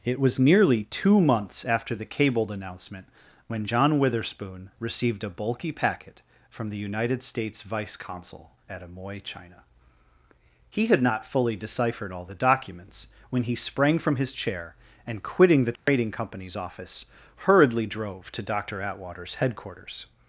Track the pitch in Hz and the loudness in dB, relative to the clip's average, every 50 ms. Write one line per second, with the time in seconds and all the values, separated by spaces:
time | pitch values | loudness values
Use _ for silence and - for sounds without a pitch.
0 | _ 123 127 131 135 131 - - 127 139 175 214 208 156 123 110 104 _ - - | _ -2 0 2 2 2 4 6 6 8 8 8 8 6 4 2 0 _ -8 0
1 | - 196 208 208 175 147 123 107 101 95 - - - 120 117 117 - - 120 101 | 4 6 6 6 6 6 4 2 0 -6 -8 -6 -2 0 0 0 0 -4 -6 -6
2 | 107 _ - - 143 139 120 117 110 101 104 98 95 92 90 90 - - 104 95 | -6 _ 0 2 2 4 4 2 0 0 -4 -8 -8 -10 -10 -12 -12 -12 -12 -14
3 | - _ _ _ _ _ _ _ _ _ 117 110 107 101 117 120 135 151 156 143 | -16 _ _ _ _ _ _ _ _ _ -6 -6 -4 0 4 4 4 6 4 4
4 | 135 131 117 113 104 - - - 107 95 92 92 92 98 _ _ 113 113 - - | 2 2 2 0 -4 -6 -8 -10 -12 -12 -12 -14 -16 -18 _ _ -8 -6 -4 0
5 | 123 120 110 101 - 104 90 - 104 110 120 - - 160 147 - - 110 90 - | 0 0 -2 -2 -8 -8 -6 -4 -4 -4 -4 -4 -6 -8 -4 0 0 0 0 -2
6 | - - _ - _ _ _ _ _ _ - - 110 107 104 101 104 101 101 107 | -12 -20 _ -20 _ _ _ _ _ _ -12 -8 -8 -6 -6 -6 -6 -6 -2 -2
7 | 117 120 131 120 - - - 123 110 107 101 - - 92 110 110 107 98 - - | -2 -2 -2 -4 -4 -8 -6 -6 -6 -6 -8 -12 -10 -6 -6 -6 -6 -6 -10 -12
8 | - - 92 90 85 - - - - - _ _ _ - 98 90 87 87 90 92 | -10 -12 -12 -12 -12 -14 -16 -16 -20 -20 _ _ _ -14 -14 -14 -12 -14 -14 -12
9 | 92 98 101 101 - - - 92 90 87 87 - _ _ _ _ _ _ _ _ | -12 -10 -12 -10 -12 -14 -14 -14 -18 -20 -20 -20 _ _ _ _ _ _ _ _
10 | _ _ _ _ _ _ _ _ _ _ _ _ _ _ - 202 220 226 220 151 | _ _ _ _ _ _ _ _ _ _ _ _ _ _ -2 -2 4 4 4 4
11 | 123 123 110 107 - - - 135 123 117 110 92 107 107 - - 120 117 113 - | 4 2 0 0 -6 -2 0 0 0 0 -2 -4 -6 -6 -2 0 0 0 -2 -4
12 | 107 95 92 90 90 87 98 - 131 127 131 127 - - 87 87 87 - - - | -10 -8 -8 -10 -10 -12 -6 0 4 4 4 2 0 -12 -14 -16 -16 -14 -14 -14
13 | - - _ _ - _ 127 127 113 113 120 - - - - 135 139 147 160 165 | -14 -14 _ _ -12 _ -2 -2 0 0 -2 -2 -4 -4 2 2 4 4 4 2
14 | - 160 143 120 139 127 - - - 117 98 87 85 82 - _ _ - _ _ | 2 0 0 0 -2 -4 -4 -4 -4 -4 -4 -4 -10 -12 -16 _ _ -20 _ _
15 | _ 120 113 101 - - - - 180 180 165 139 123 117 120 - _ - 143 123 | _ -10 -10 -10 -10 -10 6 6 8 8 8 6 4 2 -2 -2 _ 2 2 2
16 | 113 110 - - 113 101 - 95 95 92 87 104 90 90 - - 92 - - - | 0 -2 -2 -6 -8 -6 -8 -12 -12 -8 -8 -8 -8 -8 -10 -14 -12 -10 -10 -12
17 | - _ _ - - - _ - - - 196 190 151 127 113 117 110 104 - 107 | -12 _ _ -20 -20 -20 _ -2 4 6 8 8 8 6 6 -2 -2 -2 -4 -6
18 | 107 104 92 92 90 - - - 101 113 107 104 - - 107 95 98 101 95 98 | -6 -8 -8 -12 -14 -12 -10 -10 -6 -4 -4 -4 -4 -6 -8 -6 -6 -6 -6 -8
19 | 95 90 87 90 87 - - - 147 127 104 - - 98 90 87 - - - - | -10 -12 -12 -12 -10 -10 -4 -2 -2 -2 -2 -6 -12 -14 -14 -14 -14 -14 -12 -12
20 | - _ _ _ _ | -14 _ _ _ _